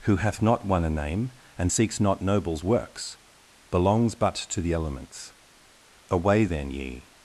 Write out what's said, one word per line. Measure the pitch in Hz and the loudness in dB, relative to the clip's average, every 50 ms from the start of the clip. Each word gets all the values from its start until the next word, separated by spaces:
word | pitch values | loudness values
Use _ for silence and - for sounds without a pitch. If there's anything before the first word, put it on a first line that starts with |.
Who | - - 101 | 4 2 2
hath | 92 110 107 - - | 2 2 -2 0 2
not | 107 110 120 - - | 2 2 2 2 2
won | 98 95 90 82 | 0 0 2 2
a | 80 | 0
name, | 78 76 73 73 82 101 123 131 - - - - - | 0 -2 -2 -2 -2 -2 -4 -4 -8 -16 -20 -20 -6
and | - 90 90 | -2 0 0
seeks | - - 113 - - - | 2 2 0 0 2 0
not | 110 98 95 - | 2 2 2 0
nobles | 95 95 101 104 87 85 80 78 | 0 0 0 0 0 -2 -6 -4
works. | 85 92 120 101 - - - - - - - - - - - - - - - - - - | 0 0 0 0 -2 -6 -14 -14 -14 -14 -16 -18 -20 -20 -20 -20 -20 -20 -20 -20 -10 -2
Belongs | - 90 90 95 104 113 117 113 - | 0 2 4 4 4 4 2 0 0
but | - 107 95 - | 0 -2 -2 -2
to | - - - - 101 | -4 -10 -6 -6 -4
the | 82 85 82 | -2 0 0
elements: | 82 80 78 69 67 - - - - - - - - - - - - - - - - - - - - - - | 0 -2 -4 -6 -8 -12 -16 -18 -18 -18 -18 -20 -20 -20 -20 -20 -20 -20 -20 -20 -20 -20 -20 -20 -20 -4 -2
away | 98 90 85 101 101 107 110 | -2 0 2 4 4 4 4
then, | 92 85 76 69 69 | 2 0 -4 -4 -6
ye | 67 69 67 65 64 64 - - - - | -6 -8 -8 -8 -10 -12 -16 -20 -20 -20